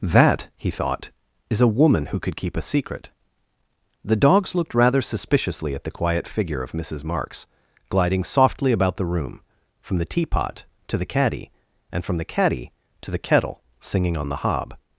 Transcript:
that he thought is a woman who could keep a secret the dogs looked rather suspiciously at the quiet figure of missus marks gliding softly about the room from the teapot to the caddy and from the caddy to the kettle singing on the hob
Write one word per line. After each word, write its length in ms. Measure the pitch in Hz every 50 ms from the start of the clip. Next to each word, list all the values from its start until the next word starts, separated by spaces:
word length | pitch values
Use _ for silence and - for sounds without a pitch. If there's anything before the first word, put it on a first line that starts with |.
that 460 | - 87 80 113 151 147 78 - - - _
he 140 | _ - 92
thought 400 | - - 73 67 65 - - - _ _ _ _ _ _ _ _
is 100 | 110 101
a 140 | 123 117 107
woman 320 | 117 156 156 117 80 73
who 120 | - - 92
could 160 | - 95 82
keep 220 | - - 87 -
a 40 | -
secret 500 | - - - 147 - - 98 - - - _ _ _ _ _ _ _ _ _ _ _ _ _ _ _ _ _ _ -
the 120 | 95 110
dogs 400 | 104 139 139 175 202 185 - -
looked 180 | 180 165 _ -
rather 260 | 120 120 123 123 135
suspiciously 760 | 123 - 120 101 - _ 147 139 - 92 85 - 78 73 67
at 80 | 67 _
the 140 | - -
quiet 300 | - 87 85 85 85 -
figure 360 | - - 113 98 80 76 65 64
of 100 | - -
missus 300 | 82 80 - 80 71 71
marks 420 | 78 85 78 - - - - - _ _ _ _ _ _ _ _ _
gliding 340 | - 98 90 90 95 92 90
softly 480 | - - 139 131 127 - - 139 131
about 240 | 117 95 95 92 90
the 100 | - 95
room 360 | 85 87 85 73 58 50 - _ _ _ _ _ _ _ _
from 180 | _ - 95 87
the 80 | 85
teapot 580 | - - 170 165 - - 80 58 50 - - - _ _ _ _
to 100 | - -
the 100 | 90 90
caddy 440 | - - 135 139 113 73 58 50 - _ _ _ _ _ _ _ _
and 120 | - 90 -
from 120 | - 90 82
the 60 | 82
caddy 480 | - - - 196 160 87 62 60 - _ _ _ _ _ _
to 80 | - -
the 80 | 90 87
kettle 440 | - - 156 131 - - - _ _ _ _ _
singing 360 | - - - 95 90 87 85
on 120 | 78 73 69
the 100 | 71 71
hob 380 | - 113 82 65 - 60 - - _ _ _